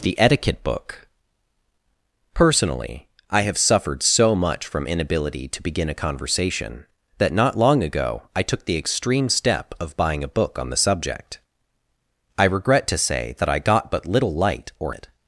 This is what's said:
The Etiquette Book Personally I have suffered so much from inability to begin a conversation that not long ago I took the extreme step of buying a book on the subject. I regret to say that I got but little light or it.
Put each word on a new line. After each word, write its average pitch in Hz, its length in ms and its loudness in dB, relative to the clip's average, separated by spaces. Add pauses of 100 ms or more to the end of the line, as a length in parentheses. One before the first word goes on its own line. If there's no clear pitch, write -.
The - 160 -2
Etiquette 120 460 2
Book - 440 -6 (1300)
Personally 69 720 2 (220)
I 104 120 2
have 101 140 -2
suffered 80 460 2
so 113 340 4
much 90 300 0
from 73 220 -6
inability 73 640 -2
to - 120 -10
begin 80 280 -4
a 76 40 -6
conversation 71 920 -4 (340)
that 85 120 2
not 110 240 2
long 123 280 4
ago 65 400 -4 (120)
I 95 60 0
took - 240 -4
the 82 140 0
extreme 127 500 -2
step - 500 -2
of 82 160 -10
buying 78 280 0
a 69 40 -6
book - 300 0
on 64 140 -6
the 64 40 -4
subject. 78 640 -2 (960)
I 98 100 4
regret 98 420 2
to 90 100 -2
say 62 400 -4
that 80 100 0
I 73 120 0
got - 320 0
but - 160 -4
little 98 280 0
light 82 440 -2
or 76 160 -6
it. - 180 -14 (200)